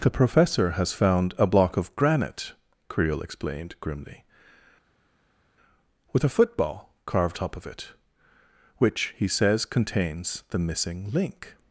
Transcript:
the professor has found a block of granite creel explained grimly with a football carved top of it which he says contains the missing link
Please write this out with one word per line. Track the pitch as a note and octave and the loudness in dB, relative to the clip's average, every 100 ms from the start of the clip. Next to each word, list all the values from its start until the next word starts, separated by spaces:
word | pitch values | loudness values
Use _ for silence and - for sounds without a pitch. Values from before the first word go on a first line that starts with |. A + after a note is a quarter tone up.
the | C3+ | 0
professor | - B2+ - E3 - F2+ | 2 4 4 4 2 0
has | G2 F2+ | 0 -4
found | - G2+ F2+ F2+ - | 2 4 4 0 0
a | |
block | G#2 G2 F#2 - | 4 6 4 0
of | F2+ | -4
granite | - C#3+ D#3 E2 - - - _ _ _ | 0 0 2 -2 -6 -14 -16 _ _ _
creel | - D#2+ D2+ | -2 0 -2
explained | D#2+ - E2 D2 E2+ - | -8 -8 -8 -6 -10 -10
grimly | D#2+ C#2+ C#2 - _ _ _ _ _ _ _ _ _ _ _ _ _ _ _ _ _ _ _ | -8 -8 -12 -18 _ _ _ _ _ _ _ _ _ _ _ _ _ _ _ _ _ _ _
with | B2+ | 0
a | C#3+ | 0
football | - A#3 - D2+ F#2 - _ | 2 2 2 -4 -4 -18 _
carved | - F#2+ F2 | -4 0 0
top | - F2+ D#2+ | -2 -8 -8
of | D2 | -14
it | - - - _ _ _ _ _ _ _ _ | -14 -18 -20 _ _ _ _ _ _ _ _
which | A2 - - - | 2 2 -8 -4
he | G2 | -2
says | - G2+ A2 - | 2 2 2 0
contains | - G#2 G#2 E2+ D#2+ F2 - _ | -2 0 -2 -2 -4 -10 -10 _
the | F#2 | -4
missing | E2 D#2 - F2 G2+ | -2 -4 -6 -8 -4
link | C#3+ G3 - - - _ | -4 -4 -8 -20 -20 _